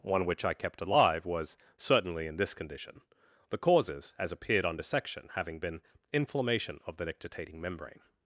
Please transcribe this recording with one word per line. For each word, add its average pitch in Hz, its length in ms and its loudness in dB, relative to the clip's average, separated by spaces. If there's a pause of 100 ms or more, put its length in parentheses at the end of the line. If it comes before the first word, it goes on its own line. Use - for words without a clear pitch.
One 95 240 2
which 87 180 0
I 87 100 2
kept - 280 -6
alive 87 440 6
was 85 320 -4 (200)
certainly 90 500 0
in 80 100 -6
this - 160 0
condition, - 480 -12 (480)
the 107 80 -4
causes, 131 600 2
as 90 140 -2
appeared 95 340 0
on 82 120 0
dissection, - 580 -4
having 80 260 -4
been 82 220 -6 (320)
inflammation 120 720 -2
of 82 120 -10
the 85 80 -4
nictitating 82 560 -8
membrane. 87 400 -8 (240)